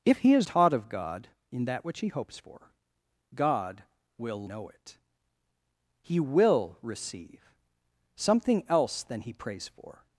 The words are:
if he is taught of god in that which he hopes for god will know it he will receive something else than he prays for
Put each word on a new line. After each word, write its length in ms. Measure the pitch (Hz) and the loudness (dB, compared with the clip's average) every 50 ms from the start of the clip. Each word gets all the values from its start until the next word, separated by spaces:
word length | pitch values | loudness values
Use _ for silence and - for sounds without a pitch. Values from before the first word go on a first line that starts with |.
| _ | _
if 160 | 233 262 - | 4 4 6
he 140 | - 254 277 | 6 6 6
is 140 | 277 196 | 6 4
taught 280 | - - 175 175 170 147 | 2 4 6 6 6 4
of 160 | 120 107 113 | 0 -4 -6
god 400 | 104 95 85 80 85 95 123 _ _ _ _ _ | -8 -8 -6 -8 -8 -10 -14 _ _ _ _ _
in 140 | - 123 123 | -6 -6 -4
that 180 | 120 127 123 - | -4 -4 -6 -8
which 160 | 165 165 - | -10 -8 -6
he 100 | 220 202 | -6 -6
hopes 280 | - 147 110 - - | -4 -6 -8 -8 -14
for 360 | - _ - - - - _ _ _ _ _ _ _ _ _ _ _ _ _ - | -20 _ -20 -20 -20 -20 _ _ _ _ _ _ _ _ _ _ _ _ _ -6
god 500 | 131 143 151 139 110 92 92 95 110 - _ _ _ _ _ _ | -2 0 0 0 -2 -4 -8 -12 -14 -20 _ _ _ _ _ _
will 240 | - 117 117 107 104 101 | -10 -8 -6 -6 -6 -8
know 220 | 98 104 110 101 - | -10 -10 -12 -12 -14
it 280 | - _ _ - - _ _ _ _ _ _ _ _ _ _ _ _ _ _ _ _ _ _ _ _ _ | -18 _ _ -20 -20 _ _ _ _ _ _ _ _ _ _ _ _ _ _ _ _ _ _ _ _ _
he 180 | _ - 170 175 | _ -2 -2 -2
will 600 | 156 131 139 175 220 226 175 120 98 82 85 _ | 0 2 4 4 6 6 4 2 0 -4 -12 _
receive 600 | - 117 107 - - - - 92 82 - - _ _ _ _ _ _ _ _ _ _ _ _ _ _ _ _ | -10 -10 -10 -10 -12 -12 -14 -14 -16 -18 -20 _ _ _ _ _ _ _ _ _ _ _ _ _ _ _ _
something 500 | - - - 214 233 - - 240 190 - | -4 2 2 2 2 2 0 0 0 0
else 360 | - 165 165 131 110 - - | 2 2 2 2 0 -4 -12
than 180 | - _ 123 107 | -10 _ -10 -10
he 120 | - 120 | -10 -12
prays 360 | 113 _ - 117 101 92 - - | -14 _ -10 -10 -10 -10 -14 -18
for 360 | _ - - - - _ _ _ _ | _ -20 -20 -20 -20 _ _ _ _